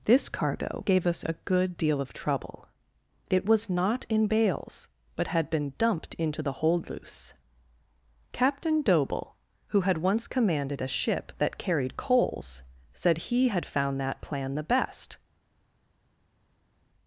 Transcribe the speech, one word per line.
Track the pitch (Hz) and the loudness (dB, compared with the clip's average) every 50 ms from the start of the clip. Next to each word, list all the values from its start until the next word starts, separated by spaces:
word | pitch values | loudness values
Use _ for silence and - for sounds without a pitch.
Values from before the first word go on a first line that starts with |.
| _ | _
This | - 233 277 - - | 6 4 4 4 -2
cargo | - - - 147 - - - - - - - | -2 -2 -2 -2 0 -2 -4 -4 -4 -4 0
gave | - 185 185 170 | 2 2 4 2
us | 175 170 - - | 0 -2 0 -2
a | 165 160 - _ | -4 -4 -4 _
good | - 185 180 185 185 175 | 0 2 2 2 0 -2
deal | - 165 151 151 139 | 0 0 2 2 0
of | 135 - - | -2 -4 -6
trouble. | - - 151 139 - - - - - - _ _ _ _ _ _ _ _ _ _ _ _ _ | -6 -2 -2 -2 -2 -2 -8 -14 -16 -20 _ _ _ _ _ _ _ _ _ _ _ _ _
It | 185 185 185 | 0 0 4
was | 190 220 214 - - | 4 4 4 4 0
not | 180 180 180 202 240 254 - - | 0 0 2 0 0 -2 -2 0
in | 220 214 220 | 0 2 2
bales, | 196 220 220 226 202 - - 50 - - - - _ _ _ _ _ _ | 2 2 2 2 2 0 -2 -6 -10 -12 -12 -12 _ _ _ _ _ _
but | - 175 - | -4 -4 0
had | 175 170 156 - | 0 -2 0 0
been | - 151 147 143 135 _ | 0 -2 -2 -2 -2 _
dumped | 220 233 202 160 - - - | 0 2 2 -2 -4 -10 -4
into | - 165 156 147 - | -2 -2 -2 0 -2
the | 139 139 | -2 -4
hold | 131 - - 160 175 175 - - | -2 2 2 2 2 2 -2 -6
loose. | 135 - - - - - - - - _ _ _ _ - _ _ _ _ _ _ _ _ _ _ _ _ _ _ | -10 -10 -10 -14 -14 -14 -14 -16 -20 _ _ _ _ -20 _ _ _ _ _ _ _ _ _ _ _ _ _ _
Captain | - - 247 269 - - - 320 311 311 | 0 2 2 2 2 0 -2 0 0 2
Doble, | 285 - 180 156 139 - - - - - - _ _ _ _ _ _ _ | 4 4 4 4 2 0 -2 -6 -6 -8 -18 _ _ _ _ _ _ _
who | - 202 | 0 2
had | 170 190 180 160 | 2 2 0 0
once | 160 185 202 226 - | 0 0 0 0 -2
commanded | - - 262 233 196 160 147 139 135 143 135 | -2 0 0 2 2 2 0 -2 -4 -4 -4
a | 131 131 | -4 -4
ship | - - - 233 185 - - - - - | -4 -4 -2 -2 -2 -2 -6 -10 -4 -2
that | 151 - - - | -2 -2 -2 -4
carried | - 196 175 147 127 131 - | -2 0 0 0 0 -2 -4
coals, | - - - 254 254 202 - - - - - - - - - - - - _ | -8 0 2 2 4 4 0 -2 -6 -8 -10 -12 -14 -16 -20 -20 -20 -20 _
said | - - - 175 165 170 | -20 0 2 2 2 2
he | - - 240 247 262 247 | -2 0 2 2 2 2
had | 208 180 - | 2 0 -4
found | - - 143 139 139 135 135 | -2 -2 -2 0 0 -2 -2
that | 135 135 - - | -2 -4 -4 -6
plan | - - 139 139 135 135 135 | -8 -6 -4 -4 -4 -2 -4
the | 147 156 | -4 0
best. | - 240 262 - - - - - - - - _ _ _ _ _ _ _ _ _ _ _ _ _ _ _ _ _ _ _ _ _ _ _ _ _ _ _ _ _ _ _ _ _ _ _ _ _ | 0 0 0 0 -2 -6 -14 -12 -12 -14 -16 _ _ _ _ _ _ _ _ _ _ _ _ _ _ _ _ _ _ _ _ _ _ _ _ _ _ _ _ _ _ _ _ _ _ _ _ _